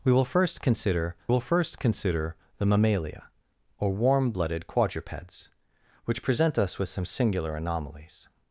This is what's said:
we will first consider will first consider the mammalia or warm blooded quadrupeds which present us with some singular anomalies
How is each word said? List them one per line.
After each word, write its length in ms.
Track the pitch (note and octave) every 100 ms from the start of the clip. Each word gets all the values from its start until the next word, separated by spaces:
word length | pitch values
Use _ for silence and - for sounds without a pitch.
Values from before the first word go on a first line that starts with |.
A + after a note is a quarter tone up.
we 80 | C3
will 140 | B2+
first 360 | B2+ F3+ F#3 -
consider 540 | - A2+ G2+ F2 E2 - -
will 140 | B2
first 380 | - F3 E3 -
consider 560 | A#2+ - F#2+ E2 D#2 - _ _
the 80 | G2+
mammalia 580 | G#2 A2 G2+ D#2 - - _ _ _ _ _
or 140 | G#2
warm 400 | G2 B2 C#3 B2+
blooded 360 | G#2 E2 E2 -
quadrupeds 800 | - G#2 - - D2+ F2+ - - _ _ _ _ _ -
which 160 | A#2+
present 360 | - A#2+ D#3+ C3
us 200 | G2 -
with 120 | F#2+
some 160 | - F2+
singular 500 | - A#2+ F2+ D#2+ D#2
anomalies 720 | E2+ E2 C#2+ D2 D#2 - - _ _